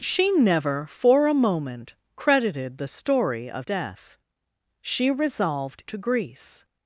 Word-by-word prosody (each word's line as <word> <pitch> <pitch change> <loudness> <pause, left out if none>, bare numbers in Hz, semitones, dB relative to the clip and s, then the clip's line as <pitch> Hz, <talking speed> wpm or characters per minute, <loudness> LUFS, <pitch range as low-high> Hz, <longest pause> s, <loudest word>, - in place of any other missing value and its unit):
She 380 0 +3
never 160 - +2
for 255 - +4
a 300 - +2
moment 150 - -1 0.2
credited 195 - +1
the 140 - -6
story 130 - -2
of 130 +1 -9
death; 190 +8 -7 0.6
she 255 +2 +1
resolved 200 - -3
to 215 - -8
Greece. 205 - -5
200 Hz, 125 wpm, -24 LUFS, -, 0.6 s, for